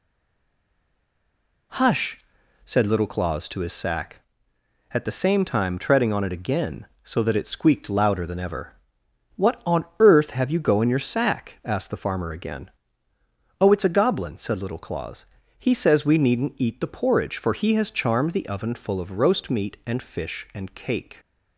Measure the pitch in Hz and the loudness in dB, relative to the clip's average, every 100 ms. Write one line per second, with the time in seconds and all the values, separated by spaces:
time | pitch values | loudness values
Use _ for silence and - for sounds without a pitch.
0 | _ _ _ _ _ _ _ _ _ _ | _ _ _ _ _ _ _ _ _ _
1 | _ _ _ _ _ _ _ - 254 170 | _ _ _ _ _ _ _ 0 2 2
2 | - - _ _ _ _ - 131 104 110 | -4 -8 _ _ _ _ -2 0 2 2
3 | 104 - 87 76 - 98 85 - - 82 | 0 0 -2 -2 -6 -6 -6 -4 -4 -4
4 | - - _ _ _ _ _ _ _ 117 | -6 -16 _ _ _ _ _ _ _ -6
5 | - - 185 196 190 113 92 90 - 139 | -4 -2 2 2 0 0 -2 -4 2 2
6 | 117 104 98 87 90 147 143 64 - _ | 4 0 -2 -4 -4 -4 -4 -8 -16 _
7 | - 123 110 107 - - 160 120 - 101 | -4 0 2 0 -2 2 2 2 -2 2
8 | 104 92 85 87 90 69 - _ _ _ | 2 2 -4 -6 -6 -8 -10 _ _ _
9 | _ _ _ - 202 - - 170 170 _ | _ _ _ 0 0 0 -2 -2 -2 _
10 | 214 156 151 131 131 160 147 104 117 131 | 8 8 4 -4 -2 0 2 2 2 0
11 | - 226 233 - - - - 98 - 104 | -2 -2 -2 -2 -8 -14 -6 -6 -4 -6
12 | 101 92 85 80 82 71 71 _ _ _ | -4 -4 -6 -8 -10 -10 -14 _ _ _
13 | _ _ _ _ _ _ 196 202 185 185 | _ _ _ _ _ _ 4 4 2 2
14 | 233 151 82 87 - 98 95 82 - 71 | 2 0 -6 -8 -4 -4 -4 -8 -6 -6
15 | 60 - - _ _ _ 254 247 180 151 | -6 -12 -20 _ _ _ -2 2 4 4
16 | 143 156 131 120 143 - 120 - 175 - | 4 4 4 2 -2 -2 -4 -2 -8 -2
17 | 254 180 78 - 117 104 208 220 208 - | 0 0 0 -4 -4 0 0 2 0 -2
18 | 120 113 156 190 - 101 113 117 - 95 | 0 0 0 -2 -4 -6 -6 -6 -4 -6
19 | 90 95 143 196 - 120 98 - - 123 | -6 0 2 2 -2 -4 -4 -8 -6 -6
20 | - - 80 - - 101 95 - - 110 | -6 -8 -8 -10 -12 -12 -12 -10 -6 -6
21 | - - _ _ _ | -6 -20 _ _ _